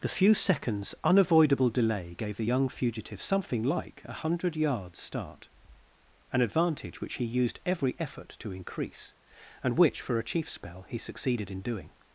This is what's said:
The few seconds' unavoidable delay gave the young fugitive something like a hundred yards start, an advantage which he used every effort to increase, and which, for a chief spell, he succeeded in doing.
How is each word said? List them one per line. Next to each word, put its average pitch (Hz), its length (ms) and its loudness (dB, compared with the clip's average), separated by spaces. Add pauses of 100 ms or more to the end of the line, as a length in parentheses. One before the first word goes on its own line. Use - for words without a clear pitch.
The 120 80 -2
few 208 240 6
seconds' 107 680 0
unavoidable 160 640 6
delay 107 460 0
gave 107 240 -4
the 110 100 -2
young 127 240 2
fugitive 117 540 -4
something 131 420 0
like 139 400 -2
a 123 80 -12
hundred 170 420 -2
yards 131 460 -2
start, 87 480 -8 (880)
an 127 80 4
advantage 147 580 0
which - 140 -6
he 127 100 -2
used 120 420 0
every 147 320 0
effort - 420 -8
to 104 120 -6
increase, - 600 -8 (500)
and 127 140 0
which, 170 240 4
for 120 160 0
a 113 60 0
chief - 260 -2
spell, 92 360 -10
he 117 120 -6
succeeded 110 520 -2
in 95 120 -6
doing. 101 300 -6 (240)